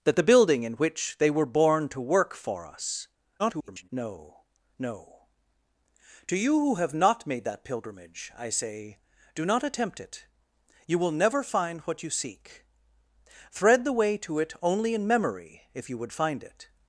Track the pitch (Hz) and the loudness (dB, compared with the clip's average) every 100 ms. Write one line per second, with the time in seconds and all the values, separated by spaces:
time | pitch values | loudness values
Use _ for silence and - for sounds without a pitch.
0 | - 175 165 247 196 135 117 113 160 - | 4 4 8 8 8 4 0 -2 -2 -2
1 | - - 151 151 139 147 156 156 143 135 | -8 0 2 2 0 4 4 4 0 -6
2 | 123 190 175 - - 92 82 - - - | 2 2 2 -4 -8 -8 -10 -10 -10 -8
3 | - _ _ _ 214 165 - 95 _ 127 | -12 _ _ _ -4 -4 -10 -18 _ -8
4 | 117 90 76 - _ _ _ - 127 101 | -8 -10 -18 -20 _ _ _ -8 -8 -8
5 | - - _ _ _ _ _ _ _ _ | -16 -20 _ _ _ _ _ _ _ _
6 | - - - 185 240 302 294 190 165 151 | -20 -20 -6 -2 2 2 2 0 -2 4
7 | 190 226 147 123 110 104 - 120 110 98 | 2 2 -4 -4 -4 -8 -8 -8 -8 -16
8 | 85 85 - - 117 - 113 107 107 104 | -18 -18 -18 -12 -6 -4 -6 -10 -14 -18
9 | _ _ _ - 175 240 294 - 214 - | _ _ _ -6 0 0 0 -4 -6 -6
10 | 92 - - _ _ _ _ _ - 170 | -16 -16 -20 _ _ _ _ _ -2 0
11 | 180 156 208 277 254 208 170 170 - 160 | 2 2 2 2 -2 -2 -2 -6 -8 -8
12 | 160 - 127 95 - - _ _ _ _ | -6 -6 -8 -12 -20 -20 _ _ _ _
13 | _ _ _ - - - 202 247 262 240 | _ _ _ -20 -18 2 4 6 4 0
14 | 208 208 - 151 156 - 175 196 226 226 | 0 0 -2 -2 -2 -2 0 0 0 -2
15 | 202 240 160 92 82 82 _ 131 - 120 | 2 2 2 -4 -14 -20 _ -12 -8 -8
16 | 117 - 160 135 - _ - _ | -8 -2 -2 -2 -10 _ -20 _